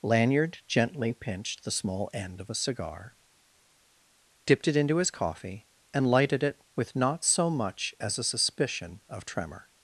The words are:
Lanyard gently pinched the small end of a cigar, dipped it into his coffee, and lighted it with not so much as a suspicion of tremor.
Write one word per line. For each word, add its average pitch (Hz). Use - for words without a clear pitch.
Lanyard 131
gently 120
pinched -
the -
small 98
end 92
of 95
a 110
cigar, 90
dipped -
it 151
into 147
his 180
coffee, 92
and 131
lighted 135
it 143
with 127
not 131
so 170
much 117
as 104
a 117
suspicion -
of 98
tremor. 82